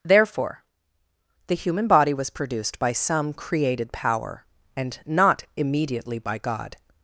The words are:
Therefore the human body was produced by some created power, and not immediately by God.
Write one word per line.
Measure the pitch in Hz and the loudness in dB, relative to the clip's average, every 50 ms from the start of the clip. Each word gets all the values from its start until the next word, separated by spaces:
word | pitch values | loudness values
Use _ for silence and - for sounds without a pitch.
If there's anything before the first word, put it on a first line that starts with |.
| _ | _
Therefore | 165 190 208 214 202 - - 123 - - - _ _ _ _ _ _ _ _ _ _ _ _ _ _ _ _ _ | 6 6 6 6 4 -2 -6 -6 -6 -8 -14 _ _ _ _ _ _ _ _ _ _ _ _ _ _ _ _ _
the | - 180 | -4 -4
human | 170 - - 165 196 226 | -2 0 -2 0 0 4
body | 220 190 151 143 147 143 | 6 6 6 6 4 2
was | 135 135 - | -2 -4 -6
produced | _ - 147 123 127 110 107 - - - | _ -6 -6 -4 -4 -4 -4 -6 -4 -2
by | 131 120 120 | -2 -2 0
some | - - - 165 160 147 151 147 | -2 -2 0 0 0 0 -2 -6
created | - - - 180 156 147 127 127 120 117 117 | -8 -6 -2 0 0 2 0 0 -2 -4 -6
power, | - - - 120 113 113 117 98 - - _ _ _ _ _ _ _ | -8 -4 -2 0 0 0 -4 -8 -10 -12 _ _ _ _ _ _ _
and | 135 131 131 - - - | -6 -6 -6 -8 -12 -8
not | - 156 170 196 190 147 - - _ _ | -2 2 4 4 4 4 0 -6 _ _
immediately | - 147 139 143 147 156 139 127 117 - 120 120 113 | -4 -2 0 0 0 -2 -2 -4 -6 -6 -6 -8 -6
by | - 104 107 | -6 -6 -6
God. | 110 - 123 113 113 110 104 - - _ _ _ _ | -4 -4 -6 -6 -6 -8 -12 -14 -20 _ _ _ _